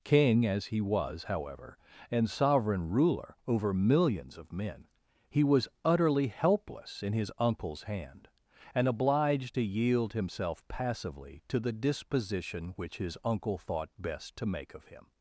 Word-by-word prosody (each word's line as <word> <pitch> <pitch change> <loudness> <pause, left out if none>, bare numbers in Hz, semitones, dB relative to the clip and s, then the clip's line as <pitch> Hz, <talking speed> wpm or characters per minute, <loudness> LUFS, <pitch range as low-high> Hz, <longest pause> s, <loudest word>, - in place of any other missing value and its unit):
King 135 -5 +6
as 100 -2 -1
he 110 -1 -1
was, 100 -6 -1
however, 70 -2 -6 0.3
and 115 -2 +2
sovereign 105 - +2
ruler 145 - +2
over 110 -5 +1
millions 105 - +3
of 80 -1 -16
men, 100 +5 -7 0.4
he 150 0 +3
was 140 -5 +5 0.2
utterly 160 -4 +4
helpless 170 - 0
in 100 0 -2
his 110 -2 -1
uncle's 110 -10 -1
hand, 100 - -9 0.5
and 125 +1 +3
obliged 140 +1 +2
to 130 - 0
yield 115 +1 +1
himself 105 -6 -4
passively 90 - -6
to 130 - 0
the 120 +1 -2
disposition 110 - -2
which 85 -4 -8
his 85 -4 -5
uncle 110 -3 -1
thought 80 -3 -5
best - - -7
to - - -5
make - - -5
of - - -16
him. - - -20
110 Hz, 150 wpm, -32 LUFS, 95-135 Hz, 0.5 s, King